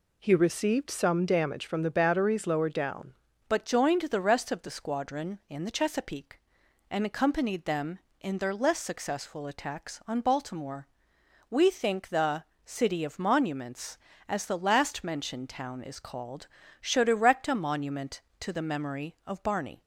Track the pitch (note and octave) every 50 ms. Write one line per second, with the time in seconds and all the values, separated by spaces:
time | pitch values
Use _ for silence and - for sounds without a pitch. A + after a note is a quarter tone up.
0 | _ _ _ _ - G#3+ F#3+ D#3 F3 E3 - - - G#3 A3 C4 C#4+ - - -
1 | - F3+ E3+ E3+ F3+ F3+ F#3 E3+ D#3 C#3+ - C#3 - - - D#3+ D#3+ E3 - E3+
2 | E3 E3 F3 F#3+ G3 G#3 A3 G#3 - F3+ D#3+ D#3 D#3+ D#3+ D3 D#3+ C#3+ C3+ - -
3 | - C3+ - _ _ _ _ _ _ _ A3 G#3+ - - B3 A#3+ B3+ D4+ F4 F4+
4 | E4 D4 - G3+ F3+ G3+ A#3 B3+ - - B3 F3+ - E3 - - _ D#3+ C#3+ C#3
5 | C#3+ - C#3+ D3 D#3 F3+ G3+ F#3+ _ _ C#3+ C#3+ E3 G#3+ - - D#4 D#4 - C4
6 | - - D#3 C#3 - _ - _ _ _ _ _ _ _ _ _ _ _ - G3+
7 | G#3+ G#3 - - C4 C#4+ C#4+ D#4+ C4+ A3 F#3+ F3 - - D3+ D3 C#3+ D#3 F3+ -
8 | _ _ _ _ - F#3 F#3+ F#3+ G3 F#3+ G3 G3+ B3 D4+ E4+ - - - E3+ -
9 | - - C#3+ C#3 - - - D#3 C#3+ C#3+ C#3 - - D3 C#3+ E3 _ - - -
10 | - - A3+ A#3+ A#3 C4 C4 C#4+ - - F#3 E3 C#3+ C3+ C3+ C#3 C#3 _ _ _
11 | _ _ _ _ _ _ _ _ _ _ A3 C4+ F4 F#4+ F#4 - - G#3 F#3+ F#3+
12 | - - F3+ D#3+ D#3 D3+ D3 D#3+ - _ _ _ _ - - - B3 G3+ F3+ E3
13 | D#3 D3 - - F3+ G3 A#3+ D4+ C4+ F3 C#3+ C3+ B2 A#2+ B2 - - - - _
14 | _ - - - - - G3 G3+ - - G3+ E3+ F3+ G3 G#3+ B3+ D4 C#4+ - -
15 | - F3+ E3 C#3+ C#3+ - - B2 C3 - - - C3+ B2+ B2+ B2+ - - C3+ -
16 | - - - B2 B2 A#2+ C3 D#3 - _ _ - - - - _ - - - C4
17 | A#3+ A3+ A#3 G#3 A3+ A#3+ C4 - - - C#4 A3 D#3+ D3 D3 D3 C#3+ C#3 C#3+ C#3
18 | C3+ C3+ - - _ _ _ _ - - F3 E3 D#3+ D#3 D3+ D3 D3 C#3+ C#3 C#3
19 | D3 D#3+ - _ _ - G3 F#3 _ G#3+ G#3 F#3 C#3+ G#2 B1+ - _